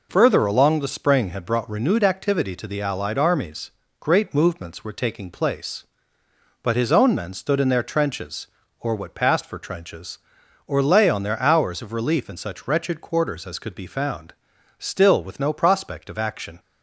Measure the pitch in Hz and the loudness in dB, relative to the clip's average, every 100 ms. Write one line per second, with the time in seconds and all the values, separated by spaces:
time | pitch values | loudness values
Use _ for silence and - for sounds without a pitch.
0 | _ 185 233 202 104 107 147 156 139 - | _ 4 6 6 4 4 4 4 -2 -2
1 | 147 139 98 92 90 117 110 104 127 220 | 2 2 2 -4 -2 -2 -2 -4 0 2
2 | 202 190 - 190 101 87 98 101 101 95 | 2 0 -2 -2 -2 -6 -6 -4 -4 -2
3 | 101 113 160 170 85 76 - _ _ _ | -2 0 2 0 -2 -10 -16 _ _ _
4 | - 185 220 143 170 165 87 - 107 101 | 2 2 2 2 2 0 -12 -10 -10 -4
5 | 120 - 92 - 156 80 - - _ _ | -4 -4 -12 -2 -2 -2 -10 -12 _ _
6 | _ _ _ _ _ _ 123 117 117 165 | _ _ _ _ _ _ 0 0 4 4
7 | 254 147 87 98 - 139 131 127 - 151 | 6 2 -4 -8 -2 2 2 2 0 0
8 | 147 - 78 - - _ _ _ 117 107 | 0 -2 -10 -12 -16 _ _ _ -4 -4
9 | 90 - 131 156 - 90 - 87 85 82 | -6 0 2 2 -4 -14 -10 -10 -10 -14
10 | 87 - _ _ _ _ - 139 139 196 | -14 -18 _ _ _ _ -2 0 4 4
11 | 196 104 101 110 139 165 107 - 104 113 | 4 2 -2 0 2 2 2 -4 -6 -4
12 | 120 160 - 87 104 - - 160 - 160 | 0 -2 -2 -10 -8 -8 -2 -2 -2 -8
13 | - 165 143 82 92 85 110 92 90 - | -4 -2 -2 -4 -10 -10 -10 -10 -8 -6
14 | 143 82 80 _ _ _ _ _ - - | -6 -6 -12 _ _ _ _ _ -12 2
15 | 196 123 87 - 139 151 170 190 - 78 | 4 4 0 -4 -4 0 2 0 -4 -12
16 | - 87 110 - - 82 _ _ | -10 -6 -6 -8 -14 -16 _ _